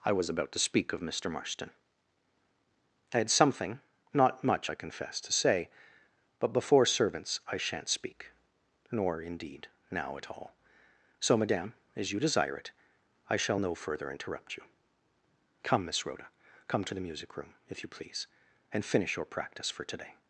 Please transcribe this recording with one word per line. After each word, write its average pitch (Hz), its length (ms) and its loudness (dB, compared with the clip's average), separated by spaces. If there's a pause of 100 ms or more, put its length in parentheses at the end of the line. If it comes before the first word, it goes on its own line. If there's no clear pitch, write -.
"I - 80 4
was 92 180 4
about 82 240 -2
to - 60 -4
speak - 340 0
of 78 80 -6
Mister 82 280 -4
Marston. - 420 -6 (1400)
I 120 60 6
had 107 120 2
something, 131 480 4 (340)
not 135 300 6
much, 110 260 2
I 78 80 -4
confess, - 460 -8
to - 120 -6
say; 95 360 2 (680)
but 110 140 0
before 123 340 6
servants 82 640 0
I - 80 -4
shan't - 320 -4
speak; - 420 -6 (600)
nor, 92 300 0
indeed, 82 460 -10 (240)
now 71 260 -4
at - 140 -12
all. - 240 -12 (640)
So, - 180 4
madame, 104 360 0 (240)
as 95 160 -4
you 101 80 -2
desire 73 360 2
it, - 140 -10 (580)
I 110 80 2
shall 101 240 0
no 92 160 0
further 73 360 -6
interrupt - 460 -8
you. - 80 -16 (1000)
Come, 98 240 2
Miss - 180 -4
Rhoda, - 240 -10 (400)
come 104 160 0
to - 100 -6
the 95 60 -6
music 82 360 -8
room, 71 180 -10 (160)
if - 120 -10
you - 60 -12
please, - 380 -10 (460)
and 101 120 -2
finish - 320 2
your 80 100 -4
practice - 440 -6
for - 140 -10
today." - 320 -10 (140)